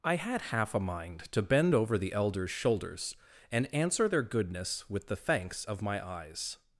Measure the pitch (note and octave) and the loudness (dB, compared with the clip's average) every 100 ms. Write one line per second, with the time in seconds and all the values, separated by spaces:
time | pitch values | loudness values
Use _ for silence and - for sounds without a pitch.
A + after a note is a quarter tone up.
0 | E3 E3+ A3 B3 - A2+ G#2+ G#2+ F#2+ F2 | 2 0 0 -4 0 0 2 0 -2 -4
1 | E2+ E2+ - - F#2+ C3+ F3 C3+ A2 G#2+ | -8 -12 -2 -2 4 4 6 4 4 2
2 | F#2+ G#2 G#2 G2 F2+ - B2+ G#2+ E2+ E2 | 2 2 2 0 -4 0 2 2 -2 -8
3 | - - - - - A#2 C3+ C#3+ E3+ - | -10 -12 -20 -20 -4 -2 0 0 0 2
4 | A3 F3 A2+ A#2 F2+ F2+ F#2 - - G2+ | 2 2 2 0 0 -2 -6 -6 -4 -6
5 | - G2+ - C#3+ F#2 - - G2+ G#2 G2+ | -2 -4 0 0 -2 -8 -6 -4 -2 -2
6 | F#2 F2 D#2 D#2+ - - _ | -6 -10 -10 -10 -10 -12 _